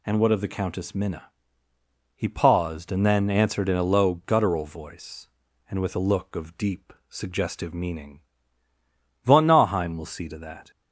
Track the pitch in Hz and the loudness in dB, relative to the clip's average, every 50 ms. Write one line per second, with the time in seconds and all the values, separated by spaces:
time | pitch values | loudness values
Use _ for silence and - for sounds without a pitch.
0 | _ 107 107 107 110 110 110 98 104 98 - - 98 92 - 95 87 - - 95 | _ 0 2 2 4 4 2 0 -2 -6 -4 -4 -6 -4 -6 -8 -10 -8 -6 -4
1 | 104 101 85 76 - _ _ _ _ _ _ _ _ _ _ _ _ _ _ _ | -4 -4 -6 -8 -12 _ _ _ _ _ _ _ _ _ _ _ _ _ _ _
2 | _ _ _ _ - 104 107 - - 135 117 92 85 80 80 80 85 - 95 95 | _ _ _ _ -6 -6 -2 2 4 4 4 4 0 -2 -6 -10 -8 -6 -2 2
3 | 101 104 104 101 98 101 101 101 110 104 - - 98 95 92 90 90 90 98 101 | 2 2 2 2 0 0 2 2 2 2 0 -2 -2 0 0 0 2 2 4 4
4 | 101 92 90 87 _ - 110 110 110 95 85 80 78 76 - 85 76 78 87 - | 4 2 0 -2 _ 0 0 2 2 2 0 -2 -4 -8 -12 -14 -14 -14 -18 -20
5 | - - - - - _ _ _ _ _ _ _ _ _ 107 98 92 90 - 95 | -20 -20 -18 -20 -20 _ _ _ _ _ _ _ _ _ -4 -2 -2 -2 -2 -2
6 | 92 98 101 90 - _ - 87 80 80 85 - 107 101 92 - _ _ - _ | 2 2 2 2 0 _ -10 -10 -10 -10 -8 -4 -4 -4 -4 -4 _ _ -20 _
7 | _ _ - - - 95 87 - 92 85 - - 90 85 85 87 87 90 85 78 | _ _ -12 -10 -10 -6 -2 -2 -2 -2 -4 -8 -10 -8 -6 -6 -6 -6 -6 -8
8 | 71 71 71 73 _ _ _ _ _ _ _ _ _ _ _ _ _ _ _ _ | -10 -14 -20 -20 _ _ _ _ _ _ _ _ _ _ _ _ _ _ _ _
9 | _ _ _ _ _ 117 135 156 156 160 165 156 120 90 98 92 87 85 82 82 | _ _ _ _ _ 6 6 6 8 6 6 6 6 4 0 -2 -2 -4 -6 -8
10 | 80 - - - 85 78 80 78 80 80 78 - - - _ _ _ _ | -10 -12 -10 -10 -10 -10 -10 -12 -12 -14 -14 -16 -18 -20 _ _ _ _